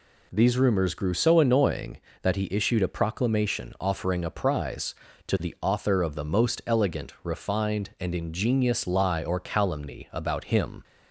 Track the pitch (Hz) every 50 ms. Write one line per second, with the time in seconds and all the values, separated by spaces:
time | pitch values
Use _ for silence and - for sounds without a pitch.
0 | _ _ _ _ _ _ - 98 117 123 120 127 135 127 110 95 95 90 - -
1 | 98 90 87 - - 160 170 165 151 127 123 139 139 92 57 52 55 57 - -
2 | _ - - _ - 92 90 95 98 - 95 104 - - 120 110 95 90 - -
3 | 110 107 - - 131 117 110 107 107 101 - - 67 58 57 - - 95 95 -
4 | - 92 92 90 85 82 - - - 131 143 113 78 67 - 67 - - - _
5 | - - - _ _ - - 92 82 85 - _ - 92 104 - - 107 98 92
6 | 87 80 71 73 76 76 82 104 120 117 - - - - 117 113 104 90 78 76
7 | 69 65 - - _ 85 82 - - - 101 110 107 107 107 107 101 - - _
8 | 92 90 85 87 82 82 80 87 98 117 131 135 127 123 120 - - 92 90 95
9 | 98 92 85 80 67 78 90 90 - - - 107 104 95 80 73 71 71 62 62
10 | - - - 82 80 78 76 73 - - 113 107 82 57 50 50 - _ _ _
11 | _ _